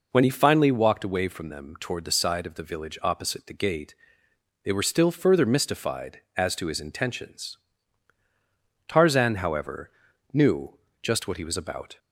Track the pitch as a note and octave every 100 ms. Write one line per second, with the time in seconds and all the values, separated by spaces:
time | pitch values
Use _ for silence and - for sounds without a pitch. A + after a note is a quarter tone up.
0 | _ B2 C3 - C#3+ D#3 C#3+ A#2+ A2 G#2+
1 | G2+ F#2 F#2 - D#2+ D2 C#2+ D#2+ - F2
2 | E2+ - F2+ F2 E2+ - D#2+ E2 D#2 -
3 | F#2 E2+ - - - - G2 D#2+ D2 _
4 | _ _ _ _ _ _ - G2 - -
5 | E3+ E3+ F#3 F#3 A2+ C#3 - - - C2
6 | C2 - _ - F#2 - E2+ D2 D#2 -
7 | B2+ - - - - - _ _ _ _
8 | _ _ _ _ _ _ _ _ - D#3
9 | E3 C3+ A#2+ G2 F2+ D2+ C#2+ D2+ D2+ _
10 | _ _ _ C#3 C#3+ D2 C#2 _ _ _
11 | - A2+ - F#2 E2 F2 E2 C2 - -
12 | _